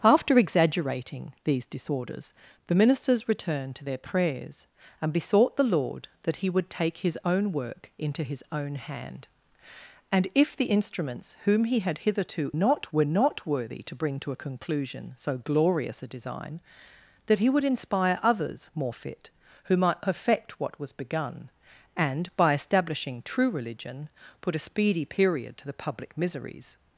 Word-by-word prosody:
After 255 +3 +8
exaggerating 155 - +1
these 135 -5 0
disorders, 135 -5 -6 0.3
the 175 - +1
ministers 245 +2 +5
returned 145 -11 -2
to 145 - -12
their 135 -2 -4
prayers; 170 -4 -2 0.3
and 155 0 -1
besought 205 +8 +4
the 280 - +5
Lord 165 - 0 0.2
that 165 - -1
he 190 - -1
would 185 -1 0
take 165 -2 -1
his 180 -4 -1
own 190 +3 +2
work 130 -8 -6
into 150 0 -3
his 140 -2 -7
own 145 -2 -4
hand; 85 - -10 0.8
and 190 -1 +4
if 290 +2 +4
the 260 -6 0
instruments 200 - -1
whom 210 +3 +5
he 235 0 +2
had 180 -5 -2
hitherto 190 -8 -1
not 200 - +2
were 155 -1 +4
not 205 - +2
worthy 130 -6 -3
to - - -9
bring 135 0 -3
to 140 - -5
a 130 - -9
conclusion 140 -1 -5
so 135 +1 -3
glorious 155 +4 +1
a 130 - -9
design, 150 +5 -9 0.7
that 215 -2 +5
he 235 - +5
would 285 +2 +4
inspire 195 -9 +2
others 220 -9 +1
more 135 -6 -3
fit, 115 - -11 0.4
who 185 - +4
might 180 -1 +3
perfect 215 +3 0
what - - -5
was 140 -2 -7
begun, 140 0 -6 0.4
and, 165 +2 -1
by 165 -5 +6
establishing 145 -6 0
true 255 - +1
religion, 125 - -8 0.3
put 180 -3 -2
a 155 - -1
speedy 205 -7 +1
period 175 -5 +1
to - - -14
the 140 - -6
public 150 +1 -9
miseries. 175 +2 -5
165 Hz, 160 wpm, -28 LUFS, 140-200 Hz, 0.8 s, After